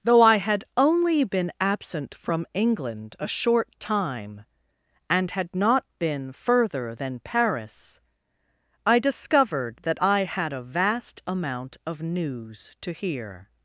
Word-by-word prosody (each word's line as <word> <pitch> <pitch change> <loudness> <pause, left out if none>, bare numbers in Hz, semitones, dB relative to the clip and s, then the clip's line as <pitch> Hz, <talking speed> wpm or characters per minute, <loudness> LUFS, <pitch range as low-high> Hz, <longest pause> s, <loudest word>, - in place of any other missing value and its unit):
Though 235 0 +8
I 225 -1 +9
had 205 0 0
only 320 +3 +4
been 185 -6 -1
absent 190 -6 -2
from 165 0 -3
England 130 - -1
a - - -5
short 235 -1 +2
time, 120 - -4 0.6
and 180 +1 +2
had 185 -1 -4
not 230 +7 +3
been 145 -6 -3
further 170 - +1
than 130 +1 -6
Paris, 155 - -2 0.9
I 230 +3 +7
discovered 235 - +2
that 165 0 -1
I 195 +1 +4
had 175 -5 -3
a 130 -2 -6
vast 190 - -1
amount 140 -9 -5
of 160 -1 -7
news 135 -11 -6
to 175 - -5
hear. 115 - -7
180 Hz, 130 wpm, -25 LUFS, 130-220 Hz, 0.9 s, I